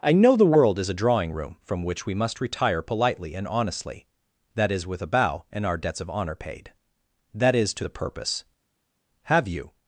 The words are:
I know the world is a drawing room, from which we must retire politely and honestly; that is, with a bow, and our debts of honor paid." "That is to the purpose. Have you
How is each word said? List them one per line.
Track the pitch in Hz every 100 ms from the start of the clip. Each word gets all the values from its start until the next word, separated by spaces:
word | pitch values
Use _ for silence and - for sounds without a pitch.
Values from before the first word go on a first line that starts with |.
I | 147
know | 175 240
the | 247 185
world | 151 120 95
is | 95
a |
drawing | 92 113 117 82
room, | 78 67 -
from | - 92
which | 87 90 -
we |
must | 98 113 -
retire | 127 - 123 82
politely | - 110 120 - 85
and | 90 101
honestly; | 113 107 - - - _ _ _ _ _ 110
that | 104
is, | 98 90
with | 90
a | 82
bow, | 127 104 76 _
and | 107 101
our | 85
debts | 82 -
of | 85
honor | 92 87 71
paid." | 80 - - _ _ _ _ _ _
"That | 107 127
is | 123 104
to | -
the | 90
purpose. | - - - - - _ _ _ _ _ _ _ _ -
Have | 160 104
you | 82 - _